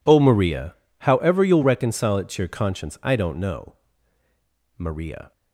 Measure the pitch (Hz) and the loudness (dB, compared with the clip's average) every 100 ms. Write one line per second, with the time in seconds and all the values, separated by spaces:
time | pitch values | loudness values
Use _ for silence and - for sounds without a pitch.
0 | - 151 139 107 90 67 73 _ _ _ | 6 6 6 4 2 -2 -8 _ _ _
1 | - 131 160 180 196 170 135 123 120 - | 0 2 2 0 2 2 2 0 -2 -2
2 | 110 98 92 - 90 - 101 92 78 - | -2 -2 -4 -8 -8 -4 -4 -4 -10 -10
3 | 127 127 87 73 98 69 - _ _ _ | -4 -2 -2 -4 -6 -8 -12 _ _ _
4 | _ _ _ _ _ _ _ _ 82 78 | _ _ _ _ _ _ _ _ -8 -8
5 | 80 - - _ _ | -10 -12 -18 _ _